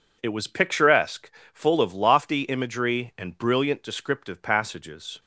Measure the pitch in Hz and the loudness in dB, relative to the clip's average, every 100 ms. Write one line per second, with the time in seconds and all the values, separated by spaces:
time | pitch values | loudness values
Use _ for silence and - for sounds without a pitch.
0 | _ _ 117 107 - - 185 - 147 139 | _ _ -6 -6 -8 -2 -2 4 6 6
1 | 76 - - - - _ 151 165 104 95 | 4 -10 -18 -20 -20 _ 0 2 0 2
2 | 107 143 - 143 135 131 127 120 120 120 | 4 4 2 -6 -4 -4 -6 -4 -2 -2
3 | 120 - 92 85 120 127 143 143 - - | -6 -12 -14 -4 0 0 0 -4 -6 -10
4 | - 135 - 87 - 107 110 - 78 76 | -6 -6 -6 -12 -2 -2 -2 -12 -16 -18
5 | - - | -16 -18